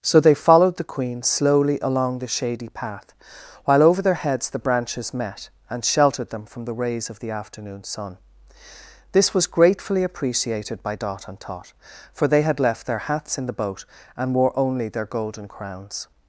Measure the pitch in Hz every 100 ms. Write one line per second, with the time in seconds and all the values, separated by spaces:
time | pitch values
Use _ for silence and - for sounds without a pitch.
0 | - 160 156 143 - 165 185 175 165 -
1 | 123 123 - - 143 143 143 143 127 131
2 | 127 127 123 - 123 117 117 - 117 101
3 | _ _ - - - - - 139 160 180
4 | 190 170 151 131 - 131 131 123 120 -
5 | - 127 107 98 - _ _ 120 - -
6 | 143 135 117 110 110 123 117 113 123 117
7 | - 107 113 107 101 - 104 98 95 -
8 | 101 90 _ _ - - - - - -
9 | _ 190 196 190 - - 170 196 - 196
10 | 180 - 131 117 120 110 - 110 107 107
11 | 104 98 - 95 - 90 - _ - -
12 | - - 143 147 156 143 127 113 - 110
13 | - 151 - - 127 113 104 95 - -
14 | - - 131 127 127 135 135 131 110 113
15 | 104 120 110 107 104 - 98 92 98 -
16 | - _